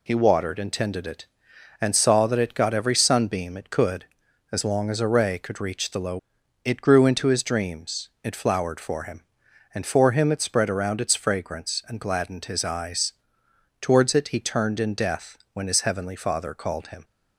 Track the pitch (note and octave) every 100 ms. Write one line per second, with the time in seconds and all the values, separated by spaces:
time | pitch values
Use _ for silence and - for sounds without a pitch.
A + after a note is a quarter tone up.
0 | - A#2 A2+ E2+ E2 D#2+ G2+ - A2 F#2+
1 | E2+ D2+ - _ _ - - _ G#2+ -
2 | - A2 A2 A#2+ A#2 - A2 A2+ A#2+ A#2+
3 | - B2+ A2 G2 F2+ F#2 - - G#2 F2+
4 | - _ _ _ _ G2+ G#2+ G2+ G#2 G#2+
5 | A2 A#2+ G#2 F2+ - G#2 G2 F2+ - G#2
6 | F#2 F#2 _ _ _ _ A#2+ B2 - C3+
7 | C3 B2+ C3+ B2+ - A#2 F#2 D#2+ D#2+ -
8 | - _ A2 - A#2+ F#2 E2+ D#2 - D#2+
9 | E2 E2+ _ _ _ _ _ G2+ - C3+
10 | C3 B2 D3+ D3+ - A#2+ G#2 G2 G2+ G#2+
11 | B2 - - G2 F2 D#2+ - - - A2+
12 | G#2 F#2 F2 F2+ - F2+ F2+ E2+ E2+ F2
13 | - _ _ _ _ _ _ _ - B2+
14 | B2+ D3 - A#2 - A#2+ G#2+ G#2+ A2 G2+
15 | G2+ D#2+ - - _ G2+ F#2+ F2+ - F#2+
16 | F2+ F#2 G2 D#2+ E2 D#2 F#2+ D#2 - E2
17 | - _ _